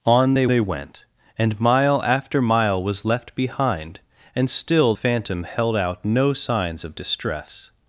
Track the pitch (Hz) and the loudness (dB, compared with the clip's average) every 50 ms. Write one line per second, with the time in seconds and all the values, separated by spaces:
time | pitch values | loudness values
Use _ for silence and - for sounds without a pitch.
0 | _ 117 120 123 131 131 135 131 131 123 123 120 110 95 85 71 71 76 - - | _ 4 4 4 4 4 2 2 4 4 2 2 2 0 -4 -6 -8 -12 -16 -20
1 | - _ _ _ _ _ _ - 113 113 107 104 113 120 123 131 139 143 143 127 | -20 _ _ _ _ _ _ 0 0 0 0 2 2 4 4 4 4 4 2 2
2 | - 110 127 135 - - - 139 127 113 113 117 110 104 98 92 92 101 101 - | 2 0 0 0 -2 -2 0 0 2 4 2 2 2 2 0 0 0 -2 -4 -2
3 | - 110 117 120 - - _ - 131 123 - - 139 127 98 80 78 80 92 - | -2 -2 -2 -2 -4 -10 _ -6 -6 -4 -2 -2 -2 -2 -2 -4 -6 -12 -16 -18
4 | _ _ _ _ _ - _ 127 131 131 - - - - 165 160 143 117 107 - | _ _ _ _ _ -8 _ -2 -2 -2 -2 -6 -2 0 2 4 4 4 2 0
5 | - 123 120 117 101 - 95 87 85 - - - 117 117 110 104 92 90 90 - | 0 0 0 0 -2 -4 -6 -6 -6 -6 -4 -2 -2 0 0 0 -2 -2 -4 -4
6 | - 104 110 127 135 143 139 - - - 120 107 92 85 82 80 - 80 76 - | -4 -2 0 0 0 0 -2 -2 -4 -4 -2 -2 -2 -4 -6 -8 -10 -12 -12 -10
7 | 87 - - - - - 78 76 - - - - - - _ _ _ | -6 -6 -6 -4 -4 -6 -6 -6 -10 -12 -18 -18 -18 -20 _ _ _